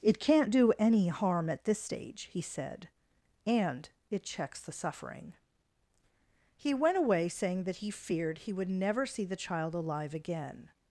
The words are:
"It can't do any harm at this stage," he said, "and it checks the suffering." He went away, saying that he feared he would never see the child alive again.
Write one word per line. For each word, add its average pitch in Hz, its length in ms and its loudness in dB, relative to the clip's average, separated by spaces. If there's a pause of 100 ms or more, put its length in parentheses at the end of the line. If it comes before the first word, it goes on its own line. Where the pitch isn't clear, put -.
"It 214 180 4
can't 302 300 6
do 240 300 6
any 214 300 6
harm 175 400 0
at 147 160 -4
this 214 160 0
stage," - 500 -8
he 180 100 -4
said, - 480 -10 (560)
"and 180 420 0 (220)
it 202 140 -4
checks - 360 -8
the - 120 -12
suffering." - 640 -10 (1200)
He 285 180 -2
went 311 240 2
away, 190 320 4
saying 185 360 -2
that 180 120 -4
he 208 140 -8
feared 160 480 -4
he 214 140 -8
would 185 160 -4
never 202 360 0
see 226 200 -6
the 185 100 -6
child 165 400 -4
alive 151 380 -4
again. 160 580 -8 (180)